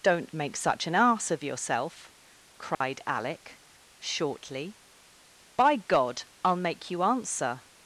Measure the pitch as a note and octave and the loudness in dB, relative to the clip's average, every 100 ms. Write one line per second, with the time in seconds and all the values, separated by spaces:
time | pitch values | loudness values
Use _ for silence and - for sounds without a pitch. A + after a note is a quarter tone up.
0 | G3 F3 B2+ C#3 C#3+ - D#3 - E3+ F3 | 4 2 -2 -6 -6 -2 0 0 0 4
1 | A#3+ A3+ - D#3 C#3+ C3 - A#2+ D3 - | 4 4 0 -2 -4 -6 -2 -2 -2 -10
2 | - - - - - - - F3 C3 C3+ | -20 -20 -20 -20 -20 -16 -6 -4 -4 -4
3 | - B2+ A#2 E3 - - - - - - | -4 -4 -4 -8 -14 -20 -20 -20 -20 -12
4 | - - D3+ - - C3 E3 - - - | -8 -4 -4 -4 -10 -10 -10 -12 -20 -20
5 | - - - - - - C4+ C#4+ - E3 | -20 -20 -20 -20 -8 4 4 4 2 2
6 | B2 B2+ - - F#3 F3+ F3+ - - F3 | 4 -2 -12 -2 0 2 -2 -4 -6 0
7 | F#3 B3+ - - C3 B2+ - - | 2 2 -2 -4 -2 -4 -12 -20